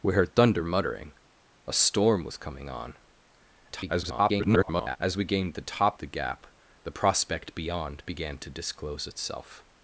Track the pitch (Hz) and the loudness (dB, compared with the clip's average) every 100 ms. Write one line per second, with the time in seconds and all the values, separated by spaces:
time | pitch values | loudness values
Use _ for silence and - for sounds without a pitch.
0 | 101 95 87 - 117 90 82 90 71 50 | 4 4 4 6 6 4 0 0 0 -6
1 | 73 _ _ _ _ _ - - - 104 | -12 _ _ _ _ _ -4 0 2 4
2 | 107 101 67 - 87 67 69 62 58 - | 4 4 -2 -10 -10 -10 -10 -10 -12 -14
3 | _ _ _ _ _ _ _ - 80 85 | _ _ _ _ _ _ _ -10 -2 -2
4 | 78 64 104 101 95 110 - 85 - 64 | -2 2 2 4 6 6 6 0 -2 -2
5 | 92 90 95 98 92 - - - 101 - | -2 0 0 0 0 -6 -10 2 2 2
6 | 69 76 65 65 - _ _ _ 82 - | -8 -6 -6 -6 -12 _ _ _ -12 2
7 | 98 92 - 82 - - 80 85 76 71 | 2 2 -2 -4 -6 -6 -4 -4 -6 -8
8 | - 80 78 69 - 71 - - 76 71 | -10 -8 -8 -8 -10 -10 -10 -8 -8 -8
9 | 73 - - - - - _ _ | -10 -10 -8 -10 -12 -20 _ _